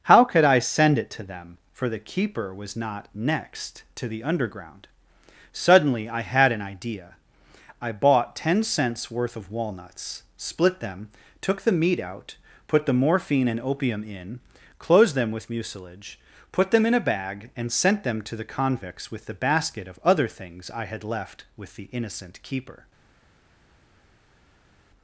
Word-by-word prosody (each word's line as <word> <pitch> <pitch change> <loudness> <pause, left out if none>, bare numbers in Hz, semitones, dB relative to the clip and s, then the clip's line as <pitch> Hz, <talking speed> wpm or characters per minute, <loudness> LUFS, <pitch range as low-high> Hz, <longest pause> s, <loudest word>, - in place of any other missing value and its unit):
How - - +10
could 170 -10 +4
I 135 -4 +7
send 150 +4 +4
it - - -3
to 110 - -10
them, 90 -3 -14 0.2
for 130 - -3
the 110 -3 -4
keeper 185 - -4
was 100 +1 -11
not 110 -3 -7
"next" 140 +9 -4
to - - -6
the 110 0 -8
Underground? 115 - -4 0.7
Suddenly 140 -11 +5
I 115 0 -3
had 130 +2 +5
an 110 -3 -3
idea. 100 -2 -9 0.6
I 120 -1 -4
bought 120 +3 +4
ten 175 +7 +1
cents 120 - -1
worth 120 +1 -3
of 105 -4 -12
walnuts, 95 -6 -8
split 185 +2 +1
them, 100 +3 -9 0.3
took 195 0 -2
the 230 - +2
meat 175 +1 +2
out, - - -10 0.3
put 150 0 +2
the 130 -3 +3
morphine 145 -2 +2
and 115 -1 -2
opium 130 -5 -2
in, 105 +2 -12 0.4
closed 185 +3 +6
them 120 -5 0
with 110 +1 -8
mucilage, 100 -4 -9 0.3
put 190 +1 +1
them 225 0 +5
in 235 - +4
a 240 -6 0
bag 100 +4 -3
and 120 -1 -5
sent 200 - +3
them 110 -7 -3
to 110 - -9
the 110 - -7
convicts 120 -7 -4
with 110 -1 -11
the - - -8
basket 150 -10 0
of 90 0 -17
other 165 -7 +4
things 90 -4 -14
I 115 -1 -6
had 110 +2 -10
left 110 +1 -7
with - - -15
the 95 - -14
innocent 100 -6 -8
keeper. 130 -1 -9
115 Hz, 165 wpm, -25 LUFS, 105-150 Hz, 0.7 s, How